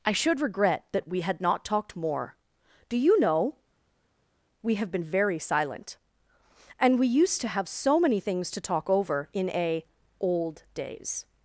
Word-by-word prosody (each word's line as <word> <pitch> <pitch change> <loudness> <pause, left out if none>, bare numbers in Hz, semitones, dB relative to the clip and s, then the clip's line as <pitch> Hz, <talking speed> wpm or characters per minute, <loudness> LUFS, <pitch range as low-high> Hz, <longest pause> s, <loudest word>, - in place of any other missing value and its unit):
"I 215 - +4
should 305 - +2
regret 200 -8 +1
that 195 - -2
we 180 +2 -2
had 185 0 -3
not 175 -1 +1
talked 210 0 -2
more. 160 -4 -4 0.5
Do 240 - -1
you 360 - +6
know, 205 - +2 1.1
we 225 0 +1
have 215 -3 -4
been 175 -2 -3
very 190 +1 +1
silent? 150 -2 -2 0.8
And 255 -1 +5
we 260 - +4
used 335 +11 +4
to 240 - -2
have 195 -5 -3
so 285 +4 +3
many 285 - +4
things 180 -3 -3
to 205 - -6
talk 170 -1 -3
over 170 -7 +1
in 190 -2 -1
a 165 -2 -1 0.3
old 170 -4 -2
days. - - -6
195 Hz, 170 wpm, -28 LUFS, 170-235 Hz, 1.1 s, you